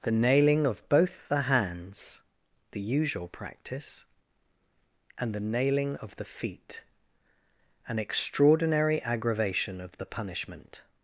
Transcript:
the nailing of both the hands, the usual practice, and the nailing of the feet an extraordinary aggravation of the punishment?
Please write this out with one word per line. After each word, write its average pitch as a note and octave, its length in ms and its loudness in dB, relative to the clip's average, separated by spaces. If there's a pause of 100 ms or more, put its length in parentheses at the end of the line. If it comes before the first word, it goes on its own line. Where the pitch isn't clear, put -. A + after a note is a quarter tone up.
the A#2 80 0
nailing C#3+ 540 4
of A2+ 240 -4
both E3+ 400 4
the C#3+ 140 0
hands, G2+ 800 -2 (500)
the G2+ 80 -6
usual A2+ 480 -2
practice, - 760 -12 (1120)
and A2+ 180 -4
the G#2 60 -4
nailing C3+ 560 0
of - 180 -12
the C3 100 -8
feet - 560 -10 (1040)
an A2 140 -2
extraordinary D#3 1000 2
aggravation A2 800 -2
of F2+ 160 -14
the F#2+ 80 -8
punishment? - 760 -8 (220)